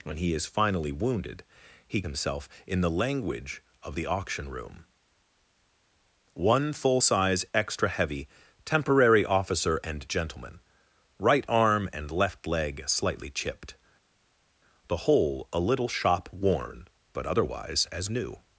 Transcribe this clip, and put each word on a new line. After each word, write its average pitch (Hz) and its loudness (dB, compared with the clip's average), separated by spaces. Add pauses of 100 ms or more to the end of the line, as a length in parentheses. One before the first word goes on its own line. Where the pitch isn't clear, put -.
When 78 -8
he 85 0
is 76 -2
finally 92 0
wounded, 90 -4 (440)
he 104 -2
himself 71 -6 (180)
in 92 0
the 87 4
language 90 -2 (200)
of 73 -10
the 80 -2
auction 82 -4
room:" 62 -12 (1500)
One 127 2
full 127 2
size, 95 2
extra 107 0
heavy 73 -2 (360)
Temporary 131 4
Officer 95 0
and 76 -8
Gentleman; 80 -6 (580)
right 131 4
arm 107 4
and 76 -8
left 95 0
leg 76 -2
slightly - -2
chipped, - -8 (1120)
the 87 0
whole 76 2
a - 0
little 120 2
shop - 0
worn, 82 -2 (240)
but 65 -8
otherwise 73 -2
as 92 -8
new. 107 -6 (220)